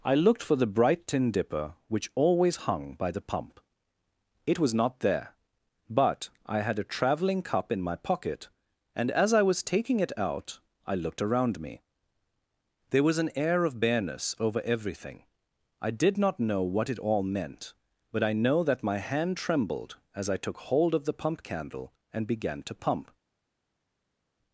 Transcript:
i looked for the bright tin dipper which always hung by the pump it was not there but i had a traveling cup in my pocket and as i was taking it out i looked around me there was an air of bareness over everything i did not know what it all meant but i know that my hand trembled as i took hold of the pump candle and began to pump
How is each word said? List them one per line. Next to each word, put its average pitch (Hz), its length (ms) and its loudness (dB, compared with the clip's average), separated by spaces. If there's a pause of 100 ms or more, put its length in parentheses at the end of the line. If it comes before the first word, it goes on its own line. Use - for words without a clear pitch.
i 131 120 4
looked 185 260 4
for - 140 4
the 120 180 2
bright 120 320 4
tin 131 260 2
dipper 76 440 -2 (120)
which 107 280 -2
always 175 520 2
hung 71 260 -4
by 90 180 -2
the 95 100 -6
pump - 380 -6 (880)
it 175 100 2
was 143 160 2
not 113 280 0
there 87 340 0 (540)
but 113 400 0 (180)
i 107 140 0
had 107 180 -2
a - 160 -6
traveling 180 480 0
cup - 280 -2
in 98 120 0
my 87 120 -2
pocket - 540 -4 (460)
and 120 160 0
as 196 200 2
i 220 120 6
was 185 180 2
taking 226 380 0
it 180 180 0
out 85 420 -4 (280)
i 98 80 -2
looked 82 260 -4
around 113 380 0
me 67 220 -10 (1080)
there 135 140 4
was 156 160 4
an 160 160 0
air 170 280 2
of 127 180 0
bareness 110 600 0
over 110 220 0
everything 107 640 -4 (560)
i 110 100 -2
did 170 260 2
not 196 220 0
know 104 240 0
what 98 260 0
it - 100 -4
all 107 240 0
meant 95 500 -6 (400)
but 110 100 0
i 110 80 0
know 123 320 2
that 135 220 0
my 101 140 0
hand 151 380 -2
trembled 90 600 -2 (180)
as 98 140 -6
i 95 80 0
took - 220 -8
hold 160 360 0
of 143 100 -4
the 147 80 -4
pump - 300 -6
candle 67 480 -8 (220)
and 113 120 -4
began 104 380 -4
to - 120 -12
pump - 360 -4 (1400)